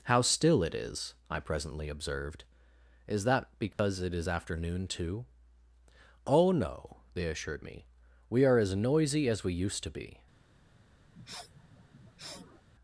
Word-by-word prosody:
"How 120 0 +5
still 155 +4 +6
it - - -3
is!" - - -6 0.2
I - - -3
presently 75 0 -6
observed. 75 +1 -7 0.6
"Is 105 -1 -2
that 130 +2 +2
because 100 -2 -1
it 90 -1 -4
is 85 0 -3
afternoon, 85 +1 -4
too?" 95 +8 -5 1.0
"Oh, 175 +5 +7
no," 80 - -3
they 90 - -3
assured 80 - -6
me. - - -16 0.4
"We 125 +5 +5
are 125 -3 +7
as 95 -3 +2
noisy 145 +5 +3
as 110 -4 0
we 95 - -1
used 90 +4 -3
to - - -8
be." - - -13
95 Hz, 130 wpm, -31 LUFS, 85-125 Hz, 1.0 s, Oh